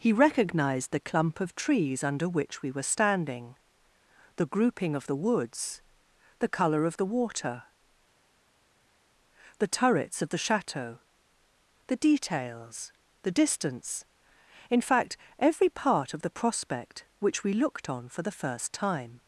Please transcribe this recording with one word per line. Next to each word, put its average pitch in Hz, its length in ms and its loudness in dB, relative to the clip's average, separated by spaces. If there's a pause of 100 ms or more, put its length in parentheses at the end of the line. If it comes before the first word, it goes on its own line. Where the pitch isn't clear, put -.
He 226 80 6
recognized 165 760 4
the - 160 -4
clump 160 340 0
of 185 140 -4
trees 160 500 0
under 143 240 -2
which - 360 -2
we 135 80 -4
were 135 240 -2
standing, 143 600 0 (800)
the 165 120 0
grouping 196 480 0
of 139 120 -4
the 139 140 -2
woods, 180 640 -2 (560)
the 233 100 0
color 156 380 2
of 165 100 -2
the 190 140 -2
water, 208 540 -4 (1900)
the 208 140 0
turrets 226 500 2
of 165 80 -2
the 170 140 -4
chateau, 127 560 -4 (880)
the 254 100 -2
details, 123 960 -2 (300)
the 185 120 -2
distance, - 680 0 (640)
in 240 140 4
fact - 340 0 (220)
every 320 320 4
part 185 420 2
of 156 80 -8
the - 160 -6
prospect - 720 -4 (120)
which 202 240 0
we 208 180 0
looked - 280 -2
on 123 200 -6
for - 120 -8
the 190 180 -6
first 123 320 -4
time. 139 420 -4 (140)